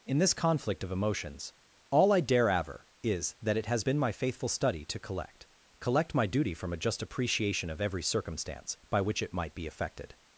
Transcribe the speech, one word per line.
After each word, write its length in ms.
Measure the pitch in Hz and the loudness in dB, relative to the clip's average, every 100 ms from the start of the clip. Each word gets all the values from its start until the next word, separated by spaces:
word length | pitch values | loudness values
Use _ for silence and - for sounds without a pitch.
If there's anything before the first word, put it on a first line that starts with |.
In 140 | - 135 | 0 2
this 160 | 180 | 2
conflict 500 | - 165 160 - 95 | 4 2 2 0 -4
of 80 | 90 | -2
emotions, 600 | 92 104 101 78 69 - _ _ _ _ | 0 0 0 -6 -10 -14 _ _ _ _
all 200 | 139 190 | 4 6
I 100 | 196 | 4
dare 280 | 127 123 113 | 4 4 6
aver 380 | 90 78 - - _ | 4 0 -10 -16 _
is, 320 | 117 90 82 - | -2 0 -2 -4
that 180 | 110 107 | 0 0
it 100 | 110 | 0
has 160 | 120 | 0
been 180 | 127 147 | 0 0
my 140 | 127 | 0
faithful 340 | - 131 - 123 | 0 -4 -2 -4
study 380 | - 135 82 | 0 0 0
to 140 | 76 - | -6 -8
collect 480 | - 92 - - - _ _ _ | -4 -6 -6 -14 -20 _ _ _
collect 340 | - 131 165 | 0 2 2
my 120 | 143 107 | 0 2
duty 280 | 123 131 | 2 0
from 180 | 82 90 | -2 -4
a 40 | 85 | -2
just 260 | 113 - | -2 -2
appreciation 680 | 107 - 120 - 104 98 87 | -6 -4 -2 0 0 -2 -4
of 120 | 80 | -4
every 220 | 104 90 | -2 -2
circumstance 760 | - 110 - 80 - 73 - - - | -2 -2 -2 -8 -8 -8 -10 -12 -2
by 100 | 104 | 0
which 220 | 98 104 | 0 -2
it 100 | 104 | -2
might 220 | 92 82 | -4 -4
be 120 | - 78 | -6 -8
affected. 480 | - 78 - - - _ | -6 -8 -6 -14 -16 _